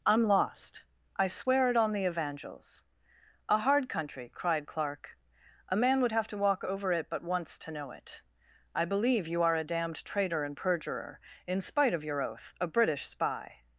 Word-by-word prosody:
"I'm 225 +2 +5
lost. 200 -3 +1 0.3
I 195 - +3
swear 255 +6 +4
it 245 - +2
on 220 -2 +4
the 200 -2 -1
evangels." 150 -5 -4 0.7
"A 215 - +4
hard 275 +3 +3
country!" 145 - -5
cried 160 -4 -1
Clark. 150 -3 -5 0.5
"A 185 - 0
man 255 +4 +4
would 240 -3 +2
have 225 -1 +2
to 210 - -6
walk 200 -1 +2
over 195 -1 -1
it 165 -2 -2
but - - -3
once 175 -1 0
to 160 - -7
know 145 -4 -7
it. - - -12 0.5
I 170 - +1
believe 205 0 +1
you 170 +1 0
are 165 -1 +4
a 160 - 0
damned 165 -1 -2
traitor 180 -7 0
and 145 0 -7
perjurer, 180 -2 -3 0.3
in 185 +2 -1
spite 280 +6 +4
of 165 - -1
your 145 -2 -1
oath, - - -7
a - - +3
British 165 - +2
spy." - - -4
180 Hz, 185 wpm, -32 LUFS, 160-215 Hz, 0.7 s, I'm